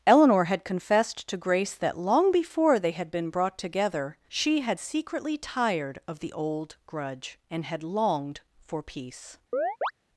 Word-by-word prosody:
Eleanor 235 Hz, -10 st, +9 dB
had 190 Hz, 0 st, -1 dB
confessed 210 Hz, +4 st, +1 dB
to 195 Hz, -, -4 dB
Grace 185 Hz, +2 st, 0 dB
that -, -, -2 dB
long 240 Hz, -, +5 dB
before 320 Hz, -6 st, +4 dB
they 170 Hz, -4 st, 0 dB
had 175 Hz, -1 st, -7 dB
been 170 Hz, -1 st, -3 dB
brought 185 Hz, +3 st, -1 dB
together 180 Hz, -6 st, -2 dB
she 305 Hz, 0 st, +2 dB
had 210 Hz, -9 st, -2 dB
secretly 305 Hz, -, -4 dB
tired 195 Hz, -, -2 dB
of 165 Hz, -2 st, -9 dB
the 165 Hz, -, -8 dB
old 155 Hz, -1 st, -5 dB
grudge 135 Hz, -4 st, -8 dB
and 165 Hz, 0 st, -5 dB
had 160 Hz, -2 st, -6 dB
longed 160 Hz, -6 st, -1 dB, 0.2 s
for 160 Hz, -2 st, -7 dB
peace. 135 Hz, -4 st, -13 dB
180 Hz, 155 wpm, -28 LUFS, 160-225 Hz, 0.2 s, Eleanor